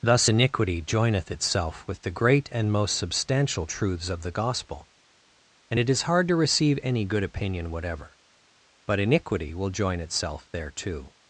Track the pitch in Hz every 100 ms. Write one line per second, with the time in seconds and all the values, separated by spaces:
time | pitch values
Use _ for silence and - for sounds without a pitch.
0 | 120 120 - 110 131 - 98 85 78 110
1 | 117 101 - - - 101 82 - - -
2 | - 92 117 139 - 117 107 104 104 -
3 | 90 - - 135 139 - 80 - 101 87
4 | 87 85 85 107 113 127 - 76 - _
5 | _ _ _ _ _ _ _ 117 123 131
6 | - 175 180 170 156 - 151 139 131 123
7 | 98 104 95 - 101 92 85 82 87 82
8 | - _ _ _ _ _ _ _ - 101
9 | 101 160 - 92 78 85 98 92 95 87
10 | 80 - 92 - - 87 78 - 101 76
11 | 65 _